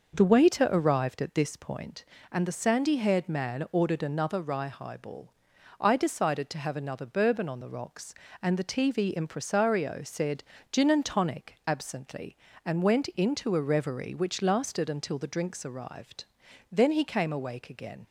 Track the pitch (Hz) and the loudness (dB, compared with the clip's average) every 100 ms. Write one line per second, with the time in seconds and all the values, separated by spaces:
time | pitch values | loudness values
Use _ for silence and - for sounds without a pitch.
0 | _ - 185 233 339 - 262 175 151 139 | _ 4 8 10 8 6 2 4 4 2
1 | 127 - 135 - 147 - - 135 - - | 0 -4 -2 0 0 -4 -10 -10 -10 -16
2 | - - - 180 175 - 233 240 277 285 | -20 -20 -8 -2 -2 0 2 2 2 2
3 | 214 185 170 156 127 127 156 175 170 160 | 2 2 0 -4 -2 -4 -2 0 2 0
4 | 147 151 156 196 151 139 139 123 127 120 | -2 -2 -2 -2 -4 -4 -6 -10 -12 -12
5 | 110 - - _ _ _ - - 202 262 | -12 -14 -16 _ _ _ -20 0 2 4
6 | 339 - 170 143 143 156 147 143 139 131 | 0 2 0 0 -4 -6 -4 -4 -6 -8
7 | 127 196 220 233 170 127 123 127 120 - | -4 2 2 2 -4 -8 -10 -10 -10 -14
8 | - - - - 180 185 190 - 269 233 | -18 -18 -20 -4 0 0 0 0 0 2
9 | 196 170 160 151 - 202 226 208 139 - | -2 -2 -6 -6 0 2 2 2 -2 -6
10 | 143 - 151 143 - - _ - 277 302 | -12 -4 -2 -2 -10 -20 _ 2 4 4
11 | - 208 175 - - _ - 143 - 131 | 2 0 0 -2 -14 _ -4 -4 -6 -12
12 | 131 - - _ - - - 165 185 240 | -12 -12 -12 _ -20 -12 -4 2 4 4
13 | - - 202 285 - 170 139 151 151 127 | 0 0 0 0 0 0 2 0 0 -6
14 | - 139 180 - 190 190 - - 151 147 | -8 -4 -4 0 2 2 0 -4 -2 -4
15 | - 147 147 165 175 - 135 127 120 - | -6 -6 -4 -4 -4 -6 -12 -10 -12 -14
16 | - - - _ - - _ 180 269 311 | -16 -20 -20 _ -20 -20 _ 2 4 4
17 | 294 220 160 147 131 123 - 127 123 135 | 0 0 0 -2 -6 -10 -14 -14 -14 -14
18 | 110 | -16